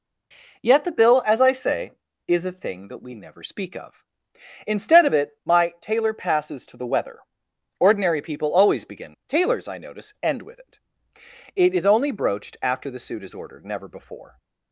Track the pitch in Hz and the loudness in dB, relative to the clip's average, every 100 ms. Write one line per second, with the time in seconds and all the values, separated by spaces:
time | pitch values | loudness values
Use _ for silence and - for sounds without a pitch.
0 | _ _ _ - - _ 220 277 349 277 | _ _ _ -20 -20 _ 4 4 4 2
1 | 226 254 220 220 262 269 - 87 95 _ | 4 6 4 4 4 2 -4 -4 -6 _
2 | _ _ - 175 180 180 107 90 101 123 | _ _ -2 0 0 -6 -8 -8 -12 -14
3 | 127 117 85 85 85 - 185 85 60 _ | -14 -14 -16 -16 -14 -10 -8 -10 -14 _
4 | _ _ _ _ - - - 214 - 330 | _ _ _ _ -20 -14 -6 -6 6 6
5 | 311 151 147 _ 165 175 175 _ - 226 | 6 2 0 _ 2 2 2 _ -4 -2
6 | 220 220 185 151 - 143 - 117 123 127 | -2 -4 -2 -2 -2 -12 -12 -10 -2 -2
7 | - - _ _ _ _ _ _ 185 208 | -2 -16 _ _ _ _ _ _ 2 4
8 | 190 156 151 151 151 175 208 135 - 101 | 0 -2 -4 -4 0 4 4 2 -4 -14
9 | 80 76 _ 311 311 110 92 92 76 80 | -14 -16 _ 0 0 -2 -4 -10 -12 -14
10 | - _ 170 131 78 - - _ _ _ | -16 _ -4 -4 -8 -18 -20 _ _ _
11 | _ _ - - - - 180 180 180 220 | _ _ -20 -20 -10 0 2 2 2 2
12 | 285 196 123 104 - - 127 127 139 123 | 2 -2 -2 -2 -8 -6 -4 -2 -6 -10
13 | - 113 95 95 82 69 92 101 92 95 | -8 -10 -10 -12 -14 -14 -8 -8 -8 -16
14 | - 85 - _ _ _ _ | -16 -18 -18 _ _ _ _